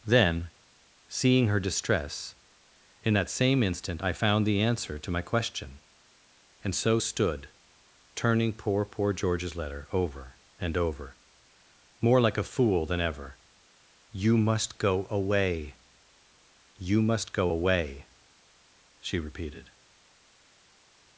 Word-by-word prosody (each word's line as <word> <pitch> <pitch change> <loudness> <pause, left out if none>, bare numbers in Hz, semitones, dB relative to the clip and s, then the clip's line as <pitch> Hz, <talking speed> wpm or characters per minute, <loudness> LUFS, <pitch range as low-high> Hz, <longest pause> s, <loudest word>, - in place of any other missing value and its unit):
Then, 85 -8 +4 0.6
seeing 130 -1 +4
her 105 0 +2
distress, 95 -3 -2 0.7
in 110 - +3
that 100 -4 +2
same 130 0 +3
instant 90 -2 -3
I 95 -3 0
found 105 0 +2
the 105 -1 +2
answer 115 -9 -1
to 75 +4 -8
my 85 0 -1
question, 115 - -3 0.8
and 95 -3 -3
so 115 +3 +3
stood, 115 - -1 0.7
turning 115 -1 +2
poor 105 -2 -1
poor 100 0 -1
George's 90 -1 -2
letter 70 -3 -8
over 70 -8 -4 0.2
and 85 -1 -3
over, 75 -6 -3 0.8
more 125 +2 +6
like 110 -3 +3
a 105 - +1
fool 100 -11 +1
than 85 +2 -2
ever. 75 -5 -5 0.7
"You 110 +4 +3
must 110 0 +1
go 95 -2 +1
away 95 -7 0 1.0
you 100 +4 +2
must 110 -2 0
go 90 - +1
away!" 85 -5 0 0.9
she 90 - -3
repeated. 75 0 -11
95 Hz, 120 wpm, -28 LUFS, 85-110 Hz, 1.0 s, more